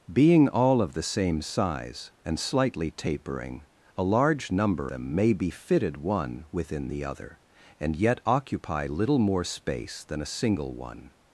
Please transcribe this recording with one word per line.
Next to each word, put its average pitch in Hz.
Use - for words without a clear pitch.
Being 151
all 127
of 78
the 80
same 87
size, 71
and 80
slightly 127
tapering, 65
a 95
large 127
number 92
them 65
may 110
be 87
fitted 101
one 76
within 78
the 71
other, -
and 78
yet 107
occupy 107
little 101
more 98
space -
than 73
a 73
single 73
one. 62